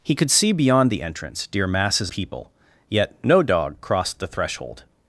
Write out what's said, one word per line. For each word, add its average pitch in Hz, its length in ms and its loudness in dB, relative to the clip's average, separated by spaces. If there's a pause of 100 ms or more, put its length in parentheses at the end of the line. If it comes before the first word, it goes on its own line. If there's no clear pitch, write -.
He 156 120 2
could 143 160 0
see 214 200 4
beyond 131 380 4
the 110 120 -2
entrance - 460 -10
dear 98 200 -2
masses 95 440 0
people, - 420 -8 (380)
yet 104 340 0
no 170 200 4
dog 85 380 0
crossed - 380 -2
the 92 80 -6
threshold. 67 580 -8 (240)